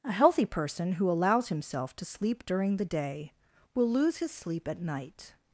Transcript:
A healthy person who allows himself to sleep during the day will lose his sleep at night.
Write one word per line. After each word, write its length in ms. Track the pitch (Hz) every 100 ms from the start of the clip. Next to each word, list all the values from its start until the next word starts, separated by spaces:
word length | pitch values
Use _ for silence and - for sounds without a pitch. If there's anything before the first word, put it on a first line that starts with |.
A 80 | 277
healthy 340 | 190 302 349
person 480 | 226 - 147 - 170
who 180 | 175 190
allows 380 | 170 185 233 240
himself 460 | 156 - 135 127 -
to 80 |
sleep 380 | - - 208 233 -
during 300 | 185 196 196
the 80 |
day 480 | 196 160 143 147 151 _ _ _ _
will 120 | 254 240
lose 300 | 247 311 -
his 160 | 330
sleep 340 | - 175 165 156
at 140 | 170
night. 540 | 170 139 135 - - _ _